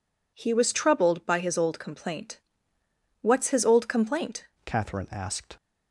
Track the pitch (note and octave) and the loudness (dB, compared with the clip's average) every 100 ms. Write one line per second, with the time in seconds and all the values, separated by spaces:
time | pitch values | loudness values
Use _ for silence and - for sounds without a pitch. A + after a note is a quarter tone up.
0 | _ _ _ _ A3+ A#3 A#3 - - - | _ _ _ _ 0 2 2 2 2 4
1 | F3 E3+ - F3 F3+ E3+ E3 - - D3 | 4 2 -2 -2 0 0 -2 -2 -12 -10
2 | F#3+ D3+ - - _ _ _ _ _ _ | -10 -10 -12 -20 _ _ _ _ _ _
3 | _ _ G#3+ C4 - C4 A3 A#3 A#3 A#3+ | _ _ 2 2 2 0 4 4 4 -2
4 | A3 D4+ C#4 - - _ - A#2 G#2 G2 | 0 -2 -6 -12 -18 _ -4 -4 -2 -6
5 | F#2 G#2 F#2 - - - _ _ _ | -8 -8 -8 -8 -12 -20 _ _ _